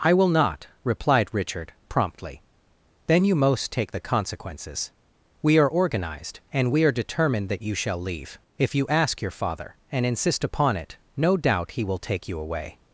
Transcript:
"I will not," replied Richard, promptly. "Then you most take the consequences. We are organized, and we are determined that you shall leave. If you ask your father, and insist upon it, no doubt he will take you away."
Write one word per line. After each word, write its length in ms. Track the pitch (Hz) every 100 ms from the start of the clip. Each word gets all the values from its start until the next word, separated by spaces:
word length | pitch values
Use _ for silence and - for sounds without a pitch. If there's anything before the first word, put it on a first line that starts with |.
"I 100 | 160
will 160 | 180 185
not," 380 | 160 117 78 - _
replied 480 | 127 110 - 131 104
Richard, 420 | 107 90 90 80 _ _
promptly. 540 | - 92 - 82 67 _ _ _ _ _ _
"Then 180 | - 170
you 120 | 196
most 360 | 170 139 131 -
take 200 | - 104
the 100 | 95
consequences. 920 | - 117 98 - 92 78 - 69 - _ _ _ _ _
We 160 | 151 156
are 100 | 139
organized, 720 | 160 185 101 85 76 - - _
and 200 | 139 123
we 120 | 147
are 80 | 156
determined 580 | 123 - - 160 113 98
that 120 | 98
you 120 | 107
shall 260 | 101 117 90
leave. 400 | 92 82 65 - _ -
If 160 | 135
you 140 | 139 135
ask 320 | 156 156 -
your 100 | 101
father, 460 | - 95 80 - - _
and 140 | 135 123
insist 380 | 117 180 -
upon 320 | 147 - 143 95
it, 220 | 76 - _ -
no 200 | 160 190
doubt 360 | 135 95 87
he 120 | -
will 140 | 98 92
take 300 | - 95 -
you 120 | 82
away." 400 | 78 80 - - _